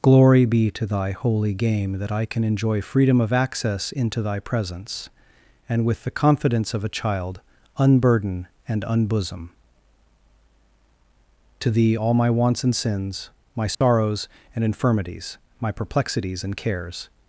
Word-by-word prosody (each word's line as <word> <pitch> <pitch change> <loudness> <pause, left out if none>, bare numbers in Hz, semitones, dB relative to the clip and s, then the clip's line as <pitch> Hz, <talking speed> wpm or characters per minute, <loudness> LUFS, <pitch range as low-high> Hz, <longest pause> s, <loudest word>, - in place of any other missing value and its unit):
Glory 130 -1 +8
be 115 -2 +2
to 115 - -5
Thy 100 -2 -2
holy 105 0 -1
game 100 -3 -1
that 100 +1 -6
I 110 +1 -1
can 115 +1 -3
enjoy 110 -1 0
freedom 130 +3 +4
of 110 - -1
access 125 -6 -1
into 115 -4 -2
Thy 105 -2 -3
presence, 100 -3 -6 0.6
and 115 -1 0
with 115 -2 -1
the 125 - -5
confidence 125 -7 +2
of 110 -2 -3
a 110 - -3
child 95 -4 -4 0.4
unburden 120 -9 +3 0.2
and 110 -3 -3
unbosom 105 -7 -2 2.1
to - - +1
Thee 115 0 +3
all 115 +1 +1
my 120 0 +3
wants 120 +1 +2
and 125 -1 +3
sins, 95 -4 -4 0.2
my 110 -3 -3
sorrows 110 -1 +1 0.3
and 115 - -1
infirmities, 105 -5 -2 0.2
my - - -2
perplexities 95 -1 -3
and 100 +1 -6
cares. 90 -6 -6
110 Hz, 140 wpm, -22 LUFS, 100-120 Hz, 2.1 s, Glory